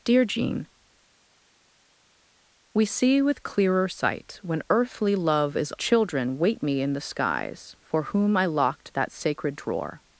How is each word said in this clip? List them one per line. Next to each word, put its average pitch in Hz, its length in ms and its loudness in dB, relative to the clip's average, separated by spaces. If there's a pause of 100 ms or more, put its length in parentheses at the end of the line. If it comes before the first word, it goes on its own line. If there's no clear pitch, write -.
Dear 247 220 4
Jean, - 420 -4 (2000)
we 214 140 4
see 262 340 2
with 277 240 0
clearer 185 440 0
sight - 540 -6
When 165 280 -4
earthly 214 440 0
love 151 440 2
is 156 160 -2
children 139 640 0
wait 208 220 0
me 139 200 0
in 139 100 0
the 139 80 -2
skies, 71 840 -4
For 156 220 -2
whom 208 320 2
I 190 120 2
locked 151 480 -2
that - 180 -2
sacred 147 420 -4
drawer." 85 460 -6 (180)